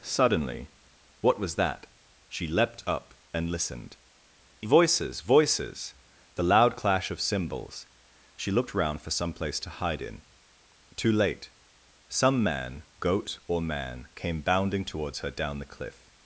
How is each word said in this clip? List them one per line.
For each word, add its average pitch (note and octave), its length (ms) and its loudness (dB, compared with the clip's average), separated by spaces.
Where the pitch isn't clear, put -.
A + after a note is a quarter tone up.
Suddenly D2 680 0
what A#2+ 180 4
was F#2 160 -4
that? E2+ 300 0
she - 200 -6
leapt G2 400 0
up E2 260 -4
and E2 180 0
listened. B1 460 -6
Voices, A2+ 560 4
voices, A#2 720 2
the - 80 -2
loud A2 320 6
clash F#2+ 360 0
of E2 100 -8
cymbals! C#2 640 -4
She - 160 -4
looked A#2+ 220 2
round D#2 280 0
for D#2+ 100 -10
some E2+ 220 -2
place D2+ 260 -4
to - 100 -10
hide E2 320 -4
in. G#1+ 200 -10
Too A2+ 160 2
late! G#2 400 0
Some C3 320 2
man C#2 420 -2
(goat - 480 0
or E2+ 140 0
man) C2+ 540 -6
came E2 260 -4
bounding F#2+ 420 2
towards D2+ 360 -6
her D2 100 -6
down C#2+ 300 -4
the C#2+ 120 -10
cliff. - 400 -14